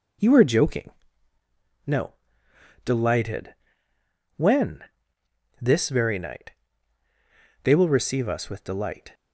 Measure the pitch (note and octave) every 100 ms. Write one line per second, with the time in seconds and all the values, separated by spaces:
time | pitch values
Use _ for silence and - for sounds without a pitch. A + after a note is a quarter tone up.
0 | _ _ G#3+ C#4 D3+ A2+ D#3 - - _
1 | _ _ _ _ _ _ _ _ - C#3+
2 | - _ _ _ _ _ - _ - A#2+
3 | A#2 A#2+ A2 G#2 - _ _ _ _ _
4 | _ _ _ - E3 C#4 A2+ D2+ - _
5 | _ _ _ _ _ _ A#2 - - B2+
6 | A#2 G2 E2 - - _ _ _ _ _
7 | _ _ _ _ _ _ B2+ D3+ F3 C3+
8 | - C3+ A2+ D#2 - G2 - G2 G2+ E2
9 | - _ _